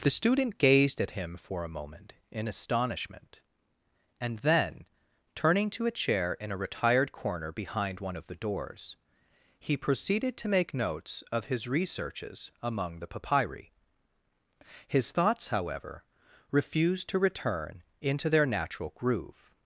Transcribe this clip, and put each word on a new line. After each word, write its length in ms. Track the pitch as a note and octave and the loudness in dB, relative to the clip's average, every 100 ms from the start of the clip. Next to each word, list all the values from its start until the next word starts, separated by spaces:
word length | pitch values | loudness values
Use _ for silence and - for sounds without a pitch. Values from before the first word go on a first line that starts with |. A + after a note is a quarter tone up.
The 80 | D3 | 6
student 480 | - A3+ C4 C4 - | 4 4 4 2 4
gazed 420 | C3+ C3+ C#3 - | 6 8 6 2
at 120 | G2+ | -4
him 260 | - E2+ F2 | -4 -6 -8
for 260 | - F2+ | -8 -6
a 60 | E2+ | -4
moment 440 | D#2 D2 D#2 - - _ | -6 -8 -12 -20 -20 _
in 160 | - A2 | -6 -4
astonishment, 920 | - - A#2+ B2 G2 - - - - _ _ _ _ _ _ _ _ | -4 -2 0 0 -4 -8 -12 -20 -20 _ _ _ _ _ _ _ _
and 200 | A#2+ A2 | -6 -2
then 460 | C#3+ D#3+ F2 D#2+ F2+ _ _ _ _ | 2 2 0 -6 -20 _ _ _ _
turning 340 | - D#3 F#3 G#3+ | 0 2 2 0
to 140 | - | -2
a 60 | A#3 | -4
chair 420 | A#3 - G2+ F2 | -2 0 2 0
in 180 | - G#2+ | -4 -6
a 60 | G2 | -4
retired 540 | F#2+ - A#2 B2 C#3 | -6 0 4 4 2
corner 400 | - A2 F2 D#2 | -2 -4 -4 -6
behind 480 | - F#2+ A2 G2 F#2 | -6 -4 -2 -2 -4
one 160 | F#2+ | -6
of 100 | F2 | -6
the 100 | - | -10
doors 640 | F2 G#2+ F#2 C2+ - - - _ _ _ _ _ _ | -6 -4 -4 -6 -10 -14 -16 _ _ _ _ _ _
he 180 | - C#3+ | -4 -2
proceeded 600 | - C3+ - G#3 B3+ - | 2 2 2 0 0 -4
to 100 | G#3 | 0
make 260 | F#3+ F3 | 2 2
notes 500 | C3 G2+ D#2+ - - - | 0 -2 -2 -4 -6 -4
of 140 | A#2 | -6
his 220 | - B2+ A#2+ | -2 -4 0
researches 840 | C#3+ F#3 - D2 - - - - _ | 0 0 -2 -4 -8 -8 -6 -8 _
among 340 | A#2+ A2 F2+ E2+ | -6 -4 -4 -6
the 80 | |
papyri. 680 | E2+ - - C#3+ G2 C2+ - _ _ _ _ _ _ _ _ _ - - - | -10 -10 0 2 2 -6 -16 _ _ _ _ _ _ _ _ _ -20 -20 0
His 240 | C#3 - | 2 2
thoughts, 380 | - F3+ A#3 - | 2 2 0 -2
however 540 | G#2+ E2+ C#2+ - - _ _ _ - _ | -2 -2 -6 -8 -14 _ _ _ -20 _
refused 580 | C#3+ - D#3 E3+ F#3 - | 2 2 2 2 2 0
to 120 | F#3 | 2
return 640 | F#3+ - A#2 F2 D#2 F2+ _ _ | 2 2 -2 -2 -6 -12 _ _
into 280 | C#3 C#3+ D#3 | -2 0 4
their 180 | D#3 C#3+ | 4 4
natural 420 | G2+ E2 - D#2+ - | 2 -2 -6 -8 -2
groove. 560 | B2 G#2+ - - - _ | 0 0 -2 -16 -20 _